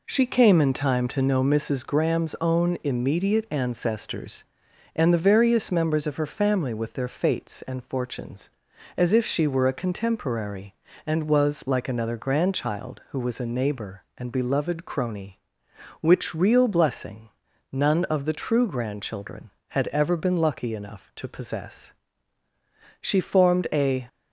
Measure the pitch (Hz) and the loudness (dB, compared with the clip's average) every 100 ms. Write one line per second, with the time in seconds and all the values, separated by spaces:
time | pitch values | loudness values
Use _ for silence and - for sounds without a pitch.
0 | - - 254 - 233 175 139 127 143 123 | -4 0 0 6 8 8 4 2 0 2
1 | 123 - 135 131 131 143 - 135 - 147 | 0 0 2 2 4 2 2 -4 0 0
2 | 160 165 160 - 170 165 175 180 147 123 | 2 0 -2 -2 0 2 2 0 -2 0
3 | 127 165 196 220 214 147 123 120 117 107 | 0 0 2 0 0 -2 -2 -2 -2 -4
4 | - 104 - - _ _ _ _ _ - | -6 -10 -10 -14 _ _ _ _ _ 0
5 | 165 170 180 214 233 233 - 175 165 151 | 2 4 4 4 4 2 2 0 2 0
6 | 147 143 156 - 208 208 139 110 110 - | -2 -4 -6 -2 0 2 0 -2 -4 -4
7 | 127 - 160 123 - - - 131 - 131 | -6 -2 0 0 -6 -14 -8 -10 -6 -6
8 | 123 - - 98 - _ _ _ - - | -6 -8 -10 -14 -18 _ _ _ -12 0
9 | 170 220 220 - 156 131 131 131 180 175 | 4 4 2 0 2 4 2 0 -4 -2
10 | 233 226 - 117 104 98 101 _ _ - | -2 -2 -2 -4 -4 -6 -10 _ _ -10
11 | - 160 151 147 147 147 - 127 131 120 | -2 -2 2 2 2 -2 -2 -2 -2 -2
12 | 117 117 135 143 185 185 117 104 - 110 | -2 -4 -2 0 0 -2 -4 -6 -8 -14
13 | - 135 123 - 120 120 139 131 101 98 | -8 -4 -4 -4 -4 0 -2 -2 -8 -12
14 | _ - 123 127 123 139 151 170 - - | _ -10 -4 -2 0 -2 -2 -8 -6 -4
15 | 120 104 95 - _ _ _ - - - | -4 -6 -12 -18 _ _ _ -20 -20 -4
16 | 156 175 - 156 190 247 247 175 151 - | 2 2 2 0 4 4 4 2 0 0
17 | - 104 110 _ _ _ _ 135 147 160 | -12 -14 -18 _ _ _ _ 0 2 2
18 | 180 151 139 156 - 226 233 135 113 104 | 0 -2 -2 -6 0 0 0 -2 -4 -6
19 | - 104 101 101 - _ _ 139 127 147 | -8 -8 -8 -12 -16 _ _ -2 -2 0
20 | 151 170 180 180 160 - 120 110 101 98 | 0 0 0 0 0 -2 -6 -6 -8 -14
21 | _ - 127 - 123 104 92 - - _ | _ -14 -12 -10 -8 -8 -8 -16 -20 _
22 | _ _ _ _ _ _ _ _ - _ | _ _ _ _ _ _ _ _ -20 _
23 | - 190 - 190 180 180 180 151 139 131 | 0 0 4 4 6 4 0 0 0 0
24 | 123 _ _ | -6 _ _